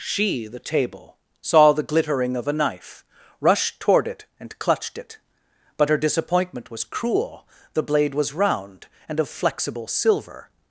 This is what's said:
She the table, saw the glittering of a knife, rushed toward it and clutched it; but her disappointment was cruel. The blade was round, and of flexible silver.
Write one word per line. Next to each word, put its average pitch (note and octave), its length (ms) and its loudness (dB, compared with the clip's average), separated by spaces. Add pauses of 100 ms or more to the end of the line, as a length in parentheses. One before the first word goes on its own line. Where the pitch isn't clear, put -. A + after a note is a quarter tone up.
She D#3+ 440 -4
the A#2 120 -12
table, - 580 -4 (240)
saw D3+ 320 8
the C#3+ 120 -2
glittering C#3+ 500 0
of A#2+ 120 -4
a C#3+ 60 -2
knife, C#3 520 -4 (340)
rushed - 400 2
toward E3 280 4
it G2 180 -10 (140)
and - 180 -14
clutched - 400 -2
it; - 220 -14 (580)
but D3 120 4
her D3+ 80 4
disappointment D#3 760 -2
was - 180 -10
cruel. B2 580 -4 (280)
The D#3 80 0
blade D3 320 0
was C#3 180 -2
round, G#2+ 540 -4 (200)
and D3+ 120 -2
of D3 100 -2
flexible A#2+ 580 -6
silver. G#2+ 640 -2 (200)